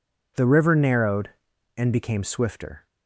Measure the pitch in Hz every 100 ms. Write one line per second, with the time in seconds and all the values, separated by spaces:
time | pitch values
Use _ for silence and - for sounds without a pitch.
0 | _ _ _ - 123 147 160 156 139 123
1 | 107 101 101 _ _ _ _ - 120 117
2 | - 107 101 - 117 - 76 78 _ _